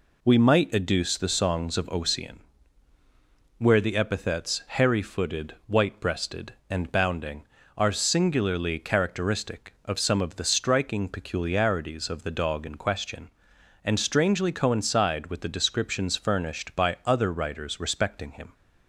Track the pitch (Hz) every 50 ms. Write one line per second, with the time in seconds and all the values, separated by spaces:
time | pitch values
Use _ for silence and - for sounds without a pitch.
0 | _ _ _ _ _ 123 123 117 117 120 143 175 - - - 104 90 - 98 90
1 | 85 - - - 92 90 - - 101 90 85 82 85 82 - 92 85 - 95 90
2 | 85 - - - - - - - _ _ _ _ _ _ _ _ _ _ _ _
3 | _ _ _ _ _ _ _ _ _ _ _ _ 117 117 113 107 101 113 95 104
4 | 107 - 101 92 - 95 82 82 - - - - - - - - 131 127 120 107
5 | 92 - - - 92 78 82 78 76 76 - - _ - 104 110 107 95 - -
6 | - 90 80 - - - - 90 90 - - _ _ _ 98 92 87 80 - 95
7 | 92 92 90 82 76 76 73 76 - _ _ _ - _ _ - 107 104 95 -
8 | - - - 170 180 185 151 127 101 98 90 87 87 85 82 78 - - 110 101
9 | 90 87 - - 90 98 107 - - - - - _ - _ _ _ - 98 -
10 | - - 110 98 92 82 - - 87 - - - - 127 127 135 135 - 113 104
11 | 98 90 - 95 - - - 92 85 85 87 101 110 113 98 87 76 80 80 78
12 | - - 85 78 - - 80 85 85 80 78 78 78 82 76 - - - 98 -
13 | - - - 82 - - _ _ _ _ _ _ _ _ _ _ _ 104 107 101
14 | - - - 143 160 190 202 170 190 180 175 - - 127 120 110 98 - - 117
15 | 104 87 80 76 - - 87 - - 85 - 90 - - - - - - - -
16 | 95 90 - - - 110 101 92 85 80 78 - - - - - 90 87 87 -
17 | _ 120 131 123 113 92 85 82 78 76 73 78 76 71 - - 85 - - _
18 | 104 95 - - 87 71 - - - 82 - _ _ _ _ _ _